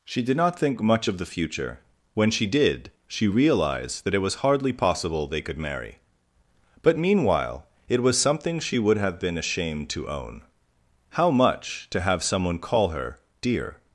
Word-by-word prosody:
She 125 Hz, -, -3 dB
did 130 Hz, +2 st, 0 dB
not 175 Hz, +1 st, +2 dB
think 140 Hz, -8 st, 0 dB
much 115 Hz, +1 st, +3 dB
of 100 Hz, -5 st, -1 dB
the 90 Hz, -, -6 dB
future. 80 Hz, -1 st, -5 dB, 0.3 s
When 110 Hz, 0 st, +3 dB
she 110 Hz, 0 st, +1 dB
did, 95 Hz, -, +2 dB, 0.2 s
she 110 Hz, -, -1 dB
realized 85 Hz, -, +1 dB
that 100 Hz, -, -2 dB
it 100 Hz, -, +4 dB
was 95 Hz, 0 st, -1 dB
hardly 135 Hz, +4 st, +2 dB
possible 80 Hz, -, -1 dB
they -, -, -4 dB
could 65 Hz, -, -8 dB
marry. 70 Hz, -5 st, -7 dB, 0.8 s
But 160 Hz, -1 st, +5 dB
meanwhile 175 Hz, -, +2 dB, 0.2 s
it 125 Hz, 0 st, +1 dB
was 125 Hz, 0 st, +4 dB
something 150 Hz, +5 st, +2 dB
she 130 Hz, -, -1 dB
would 110 Hz, -1 st, +3 dB
have 95 Hz, -3 st, -2 dB
been 85 Hz, -2 st, -3 dB
ashamed 80 Hz, -2 st, -3 dB
to -, -, -5 dB
own -, -, -9 dB, 0.7 s
how 175 Hz, +2 st, +3 dB
much 130 Hz, -2 st, +1 dB
to -, -, -2 dB
have 90 Hz, -2 st, +1 dB
someone 90 Hz, -4 st, 0 dB
call -, -, +1 dB
her -, -, -7 dB, 0.2 s
"dear." -, -, -3 dB
110 Hz, 175 wpm, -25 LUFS, 85-135 Hz, 0.8 s, But